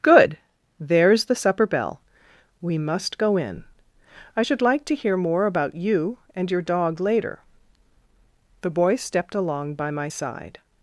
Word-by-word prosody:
"Good! 230 - +8 0.4
There's 170 +8 +5
the 250 - +1
supper 205 0 +2
bell. - - -3 0.6
We 170 -2 -3
must 165 +8 -3
go 210 -3 +3
in. - - -6 0.7
I 225 - +2
should 245 +3 +1
like 260 +4 +3
to 305 - -1
hear 225 -10 -1
more 180 +1 +1
about 170 -10 -1
you 195 +4 -1 0.2
and 185 0 -3
your 180 0 +1
dog 175 -1 -1
later." 210 +3 -1 1.2
The 180 - -3
boy 175 +5 +3
stepped 180 -8 -4
along 150 -6 -3
by 150 0 -4
my 145 0 -5
side. 155 - -9
180 Hz, 155 wpm, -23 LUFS, 165-215 Hz, 1.2 s, Good